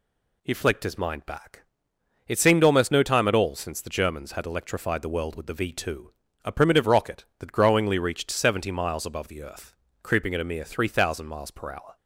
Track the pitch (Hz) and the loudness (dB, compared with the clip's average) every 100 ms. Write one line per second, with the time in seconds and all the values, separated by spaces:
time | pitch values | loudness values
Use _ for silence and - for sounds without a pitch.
0 | _ _ _ _ - 120 127 - 98 85 | _ _ _ _ -6 2 2 2 -4 -2
1 | 85 76 - 76 - - _ _ _ _ | -4 -4 -10 -14 -16 -20 _ _ _ _
2 | _ _ - 113 165 170 156 143 120 143 | _ _ -8 2 4 6 6 6 4 2
3 | 131 131 104 110 87 71 90 76 - - | 4 4 4 4 2 -2 -10 -10 -6 0
4 | 92 78 - - 85 87 - - - 82 | 0 -2 -10 -10 -6 -8 -6 -8 -4 -4
5 | 80 82 80 78 78 82 90 - - 69 | -2 -4 -4 -8 -12 -6 -6 -6 -8 -10
6 | 62 _ _ _ 120 - 156 156 110 117 | -14 _ _ _ -10 2 4 4 6 4
7 | - - _ _ 87 - 107 107 104 95 | 2 -16 _ _ -8 2 4 4 2 0
8 | 87 82 - - 127 95 92 90 87 80 | -2 -6 -8 0 0 0 -6 -4 -4 -4
9 | 85 76 76 76 71 - - _ _ _ | -6 -10 -12 -14 -16 -16 -20 _ _ _
10 | - 110 95 87 85 80 78 - 113 - | -2 0 0 -4 -4 -6 -8 -4 -2 2
11 | 90 80 78 78 71 - 73 67 - _ | 0 0 -10 -12 -14 -12 -14 -12 -18 _